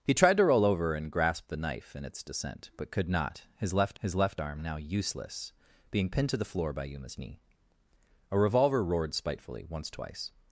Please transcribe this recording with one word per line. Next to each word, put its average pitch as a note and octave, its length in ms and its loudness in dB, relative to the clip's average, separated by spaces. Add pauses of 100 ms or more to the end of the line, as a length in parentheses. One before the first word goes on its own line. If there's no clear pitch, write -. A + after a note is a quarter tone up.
He C3+ 120 2
tried F#3+ 220 6
to G3+ 80 6
roll B2 200 6
over E2+ 300 2
and D#2 160 -6
grasp E2 380 0
the D#2 80 -4
knife D2+ 380 -6
in C#2 100 -8
its - 180 -12
descent, - 520 -10
but - 160 -10
could F#2 160 0
not, E2+ 380 -2 (120)
his F2+ 160 -2
left G2 260 0
his F2+ 160 -4
left G2 260 0
arm, D2 200 -6
now D#2 160 -4
useless, - 760 -6 (380)
being F#2+ 200 0
pinned C3+ 200 0
to C3 60 0
the G#2 80 -2
floor D#2+ 280 -2
by C#2 120 -4
Yuma's C#2 320 -10
knee. - 240 -12 (920)
A G2+ 60 4
revolver B2 460 4
roared E2 300 0
spitefully - 540 -6
once D#2+ 220 -8
twice. - 420 -10 (180)